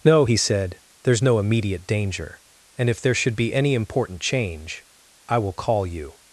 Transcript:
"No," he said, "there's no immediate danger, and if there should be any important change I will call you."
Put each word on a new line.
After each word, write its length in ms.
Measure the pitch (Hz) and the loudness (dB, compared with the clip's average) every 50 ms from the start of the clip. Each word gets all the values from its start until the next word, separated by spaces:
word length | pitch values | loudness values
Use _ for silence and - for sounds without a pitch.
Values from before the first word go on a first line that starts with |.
| - | 6
"No," 220 | 156 160 156 139 | 6 6 6 6
he 140 | 113 117 | 4 2
said, 420 | 104 - - 110 98 95 92 92 - _ _ _ _ - | 0 2 0 0 -2 -2 -4 -8 -14 _ _ _ _ 0
"there's 180 | 127 123 107 | 2 2 4
no 200 | 131 131 120 107 | 4 2 2 2
immediate 440 | 101 104 113 113 107 101 92 87 92 | 2 2 0 0 0 -2 -6 -6 -4
danger, 560 | - 110 104 104 95 90 - 80 82 - - _ _ _ _ _ _ _ | -4 -2 -2 -2 -4 -6 -8 -10 -12 -14 -20 _ _ _ _ _ _ _
and 120 | - 123 120 | -2 0 0
if 120 | 113 - | 0 0
there 140 | - 131 117 | 0 0 0
should 200 | - - 135 110 | 2 0 -2 0
be 180 | 110 117 110 - | 0 -2 0 0
any 220 | 135 143 143 135 | 0 2 2 0
important 460 | 117 107 - - 139 113 - 92 85 | 0 -2 -2 -2 -4 -4 -4 -6 -8
change 640 | - - - 131 113 92 82 78 78 80 - - - _ _ _ _ _ _ _ _ | -6 -4 -2 -2 -2 -4 -6 -10 -12 -14 -14 -16 -16 _ _ _ _ _ _ _ _
I 120 | - 117 120 | -2 -2 0
will 140 | 104 98 90 | 0 -2 -6
call 320 | - - - 113 104 95 | -4 -2 -2 0 0 -2
you." 300 | 90 85 80 73 67 - - _ _ | -4 -6 -10 -10 -12 -16 -20 _ _